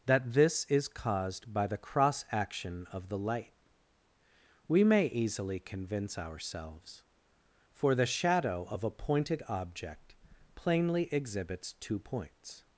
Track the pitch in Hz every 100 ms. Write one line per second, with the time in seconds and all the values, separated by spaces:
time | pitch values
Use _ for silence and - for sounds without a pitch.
0 | - 131 127 123 160 - - 143 143 -
1 | 120 98 95 92 117 104 101 101 - 143
2 | 139 135 - 110 98 - 92 87 87 95
3 | 92 101 101 117 110 _ _ _ _ _
4 | _ _ _ _ _ _ - 165 214 214
5 | 160 120 113 - 98 95 - 98 92 104
6 | 101 - 82 80 - 85 80 78 - -
7 | _ _ _ _ _ _ _ - 143 127
8 | 120 - 175 180 139 87 90 101 110 -
9 | - 147 147 156 - 98 90 87 85 -
10 | - - - - - - - 170 170 175
11 | 170 147 131 101 87 90 - - - 104
12 | - 127 78 _ - - _